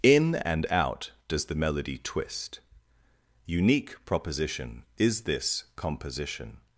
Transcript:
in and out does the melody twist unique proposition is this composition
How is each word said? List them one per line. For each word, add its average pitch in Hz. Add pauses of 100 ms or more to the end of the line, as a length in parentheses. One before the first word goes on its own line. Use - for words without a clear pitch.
in 147
and 82
out 80 (160)
does 76
the -
melody 73
twist - (880)
unique 95
proposition 73 (120)
is 110
this - (100)
composition 67 (200)